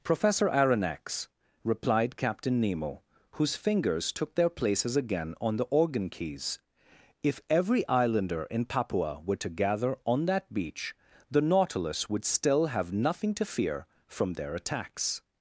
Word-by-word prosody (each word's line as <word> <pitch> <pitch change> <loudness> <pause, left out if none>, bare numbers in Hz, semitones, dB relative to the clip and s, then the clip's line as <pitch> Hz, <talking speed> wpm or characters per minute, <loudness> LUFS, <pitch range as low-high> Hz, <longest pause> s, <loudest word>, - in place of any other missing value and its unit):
"Professor 205 +4 +3
Aronnax," 125 - +2 0.4
replied 115 +1 +1
Captain 120 +3 0
Nemo, 90 -8 -2 0.3
whose 150 -1 +1
fingers 210 -4 +1
took 155 - -5
their 170 0 +4
places 120 - 0
again 95 - -1
on 110 -1 0
the 125 - +1
organ 145 - +2
keys, 75 -5 -5 0.6
"if 145 -1 0
every 185 +10 +3
islander 110 -10 +2
in 115 +1 -1
Papua 95 - -2
were 100 +1 -1
to 105 - -3
gather 105 +9 0
on 125 +8 +2
that 190 0 0
beach, 90 -8 -4 0.4
the 145 +2 +5
Nautilus 150 - +2
would 105 0 -2
still 150 +2 +4
have 95 - -3
nothing 175 - 0
to 215 +1 -1
fear 420 - -2 0.2
from - - -2
their - - -6
attacks!" - - -3
120 Hz, 145 wpm, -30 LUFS, 100-160 Hz, 0.6 s, the